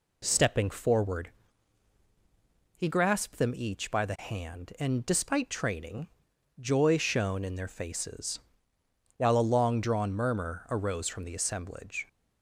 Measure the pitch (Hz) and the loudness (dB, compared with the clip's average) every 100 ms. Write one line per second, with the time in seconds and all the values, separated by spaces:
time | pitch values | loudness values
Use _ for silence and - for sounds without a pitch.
0 | _ _ - - 135 - 101 - - 113 | _ _ -2 4 4 4 0 0 4 4
1 | 101 87 82 _ _ _ _ _ _ _ | 4 -4 -6 _ _ _ _ _ _ _
2 | _ _ _ _ _ _ _ _ 170 180 | _ _ _ _ _ _ _ _ 0 2
3 | 180 208 - - 120 131 117 95 - 107 | 2 2 -2 0 0 0 -6 -4 -2 -2
4 | 104 98 - 104 85 87 92 - 143 127 | 0 -4 -6 -8 -8 -12 -14 -4 0 0
5 | - - - 285 254 - 117 85 80 104 | 2 0 0 -2 -2 -4 -2 -4 -8 -10
6 | 160 _ _ _ _ - 123 135 151 160 | -10 _ _ _ _ -12 0 4 4 4
7 | - 123 98 95 95 92 92 - 87 - | 2 2 2 0 -4 -4 -6 -8 -8 -6
8 | - - - - _ _ _ _ _ _ | -8 -8 -8 -8 _ _ _ _ _ _
9 | _ _ 123 117 113 120 120 117 113 110 | _ _ 4 6 6 4 4 2 2 0
10 | 104 98 123 110 85 85 - 113 101 87 | 0 0 0 0 -4 -8 -6 -2 -2 -2
11 | - - 85 92 - 98 85 - 95 - | -4 -6 -8 -4 -4 -4 -8 -12 -10 -10
12 | - _ _ _ | -10 _ _ _